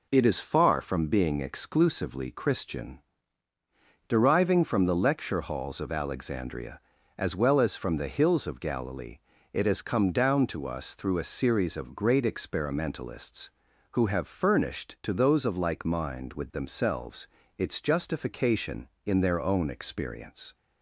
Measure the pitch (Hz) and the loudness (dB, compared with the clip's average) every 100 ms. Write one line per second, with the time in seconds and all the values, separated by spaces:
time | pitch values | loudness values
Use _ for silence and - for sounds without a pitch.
0 | _ 135 117 92 - 151 165 71 - 90 | _ 6 6 2 2 4 6 4 0 0
1 | 78 104 85 73 67 - - 151 170 - | 2 4 4 0 -4 -8 -2 2 2 2
2 | - 65 65 - - 127 - - 55 98 | -6 -6 -8 -4 -2 -2 -6 -10 -10 -14
3 | _ _ _ _ _ _ _ _ _ _ | _ _ _ _ _ _ _ _ _ _
4 | _ 117 123 165 180 180 160 107 90 87 | _ 4 6 4 4 4 4 2 4 4
5 | 117 160 - 92 76 71 67 67 71 78 | 2 0 -2 -4 -2 -6 -6 -6 -4 -4
6 | 71 65 - 65 64 60 57 - _ _ | -4 -6 -6 -8 -6 -8 -10 -14 _ _
7 | _ - 95 87 123 143 117 - 95 80 | _ -4 -4 2 4 4 2 0 -2 -2
8 | 71 98 160 170 - 64 80 67 64 65 | -2 0 2 2 -2 -6 -6 -4 -6 -10
9 | 58 60 _ _ _ - 104 95 - 117 | -12 -14 _ _ _ 0 2 0 0 2
10 | 95 87 131 139 127 78 69 64 - - | 2 2 2 2 0 -2 -6 -8 -10 -6
11 | 98 90 78 - 127 110 87 80 64 69 | -2 -2 -2 0 2 2 0 -4 -10 -2
12 | 107 139 117 - - 85 73 71 78 64 | 2 2 0 -4 -6 -4 -2 -2 -4 -6
13 | 62 57 - - - _ _ _ _ - | -10 -12 -14 -14 -14 _ _ _ _ 0
14 | 110 98 82 - 190 202 71 - - - | 2 0 -4 -2 2 2 0 -6 -14 -8
15 | - 95 131 151 127 90 87 82 82 82 | -4 2 4 4 2 0 -2 0 -2 -2
16 | 78 64 65 - 69 76 67 - 117 67 | -2 -6 -10 -8 -6 -6 -6 -2 0 0
17 | 60 - - _ _ - 92 - - 165 | -6 -10 -12 _ _ -4 -4 -2 0 0
18 | - 160 - - 123 110 - 58 - _ | 0 -4 -6 0 0 0 -2 -8 -12 _
19 | - 95 92 87 73 98 76 62 - - | 2 2 4 2 2 0 0 -4 -8 -6
20 | 65 57 57 - - _ _ _ | -6 -8 -14 -14 -16 _ _ _